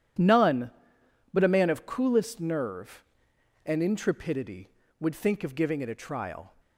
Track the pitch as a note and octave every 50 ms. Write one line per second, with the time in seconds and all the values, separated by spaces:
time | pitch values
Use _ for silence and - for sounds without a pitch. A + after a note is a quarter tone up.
0 | _ _ _ - F3 F#3 A3 A#3+ A3+ F3 C#3 B2 A#2+ A2+ - _ _ _ _ _
1 | _ _ _ _ _ _ - - F3+ F#3 F#3 F#3+ F#3 F3 D#3 - - - - -
2 | B3+ C4 A#3+ A3+ - - - - E3+ E3 E3 D3+ C3 G#2+ F#2+ F2+ G2 - - -
3 | _ _ _ _ _ _ _ _ _ _ _ _ _ - D#3 D#3 E3 F#3 G#3+ G3+
4 | - - E3 - - E3+ D3+ C3+ B2 G#2+ G2 F#2 F2+ _ _ _ _ _ _ _
5 | D#3 D#3+ D3+ - - G#3 G#3 G3+ - D3+ C3 C#3+ E3 D3+ D#3+ C#3+ C3+ A2+ A2 -
6 | - - D3+ B2 G#2 F2+ E2+ - E2+ - _ _ _ _ _